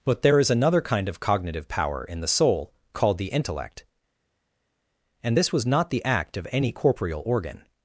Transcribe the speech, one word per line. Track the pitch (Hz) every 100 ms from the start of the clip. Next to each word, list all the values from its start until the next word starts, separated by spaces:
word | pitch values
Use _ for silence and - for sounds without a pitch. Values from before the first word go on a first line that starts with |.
But | - 123
there | 143 143
is | 135
another | 120 147 175
kind | - 110 98
of | 87
cognitive | - 101 90 80 76
power | - 76 69
in | 65 85
the | 80
soul, | - 151 85 73 _ _
called | - 110 92
the | 95
intellect; | 143 147 76 57 - _ _ _ _ _ _ _ _ _ _ _ _ _ _
and | 117
this | 117 -
was | 135
not | 117 143 165
the | 127
act | 131 113 76 101
of | 82
any | 131 127
corporeal | - 147 - 90 76
organ. | 110 120 80 53 _ _